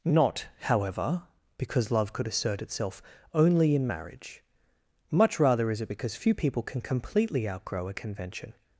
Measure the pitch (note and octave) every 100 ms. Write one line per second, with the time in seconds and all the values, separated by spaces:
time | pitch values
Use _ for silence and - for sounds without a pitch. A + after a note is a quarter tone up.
0 | D#3 D#3 B2+ - - _ - A#2 G2 F#2
1 | G2 F3 - _ _ - B2+ C3 A2 A2+
2 | G#2 - C3 - A2+ G2+ - - G2+ -
3 | - - _ D#3+ E3 E3+ D#3+ C#3+ B2+ D#2+
4 | E2 - - - _ _ _ _ _ _
5 | _ D#3 A3 - C#3+ A#2+ A2+ A2 A2 G2+
6 | A#2 - A3 A3 D3 B2 - B2 - B2+
7 | - G#3 A3+ D3+ G#2+ F#2 - F#2+ F2+ G2
8 | A2 G2 F#2 - G#2+ - _